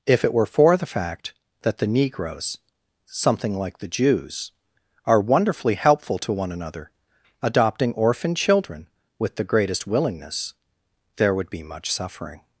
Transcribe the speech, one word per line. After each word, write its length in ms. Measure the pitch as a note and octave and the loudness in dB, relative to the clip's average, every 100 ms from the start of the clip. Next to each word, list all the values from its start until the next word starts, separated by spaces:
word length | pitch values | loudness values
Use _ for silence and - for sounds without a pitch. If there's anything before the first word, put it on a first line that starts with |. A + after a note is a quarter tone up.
If 180 | - B2+ | 4 2
it 100 | B2 | 4
were 120 | A#2 | 0
for 320 | G#2+ - D#3 F3+ | 0 4 4 4
the 80 | |
fact 480 | - G#2+ E2+ E2 - _ _ _ | -2 -4 -6 -8 -14 _ _ _
that 160 | A2+ - | -4 -2
the 100 | G#2+ | 0
Negroes, 680 | A#2+ C#3 - E2 D2 - - _ _ _ _ | 2 0 -2 -8 -8 -12 -12 _ _ _ _
something 500 | _ - C#3+ A2+ A2+ | _ -2 0 0 -2
like 220 | G2 F#2+ _ | -4 -6 _
the 100 | F#2 | -10
Jews, 640 | - C3+ G#2 C#2 - - _ _ _ _ _ | 0 2 2 -2 -12 -14 _ _ _ _ _
are 160 | - A2+ | 2 2
wonderfully 540 | G#2 C#3+ G#3 E3+ B2 | 4 2 2 0 -2
helpful 420 | G2+ D3+ D3 - F#2 | 2 4 2 0 -6
to 140 | - | -2
one 180 | G2 F#2 | -4 -4
another, 400 | F2 E2 D2 D2+ _ _ _ _ _ | -6 -8 -10 -14 _ _ _ _ _
adopting 520 | A#2+ B2 A2 - A#2+ | 0 2 2 2 -4
orphan 400 | A2+ A2+ B2 E3+ | 2 2 2 -2
children 540 | E3+ - G3+ - D#2 D#2+ _ _ _ | -2 2 2 0 -14 -16 _ _ _
with 160 | A2 | -4
the 80 | - | -4
greatest 420 | G2 A2 G2 F2+ | 0 0 0 -4
willingness, 720 | - A2+ D3+ E2 D2 - - _ _ _ _ _ _ - | -2 -2 -2 -6 -10 -10 -12 _ _ _ _ _ _ 0
there 180 | G#2 | 0
would 140 | F#2+ F2+ | 0 -4
be 120 | E2+ | -10
much 300 | D#2 D#2 - | -12 -12 -8
suffering. 500 | - F2+ - D#2 D#2 _ _ | -8 -8 -10 -14 -14 _ _